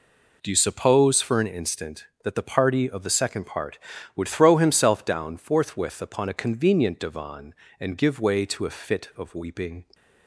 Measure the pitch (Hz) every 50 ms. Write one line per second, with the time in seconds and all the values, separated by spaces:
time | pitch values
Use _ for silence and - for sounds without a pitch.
0 | _ _ _ _ _ _ _ _ - 104 95 - - 104 - - - 131 127 139
1 | 139 135 131 - - - 131 113 110 98 90 87 82 - - - 85 78 78 -
2 | - _ _ _ _ 104 - - - - - - 131 135 127 131 127 - 95 98
3 | 92 98 - - 131 120 - 107 90 - - 82 76 71 - - - - - -
4 | - - _ - 95 - - - 156 160 170 156 165 156 - - - 113 107 -
5 | - - 90 82 80 78 80 80 - - 151 160 147 - - 95 87 73 - -
6 | 92 - - - 101 95 95 - - 120 113 117 151 185 202 180 123 95 82 -
7 | 95 82 76 80 73 73 73 71 71 73 - _ - - - _ 101 95 90 87
8 | 143 151 139 120 110 104 101 101 101 - - - 104 80 - - - - 107 92
9 | - - _ - 90 - - 85 85 85 - - 92 85 82 87 87 _ _ _
10 | _ _ _ _ _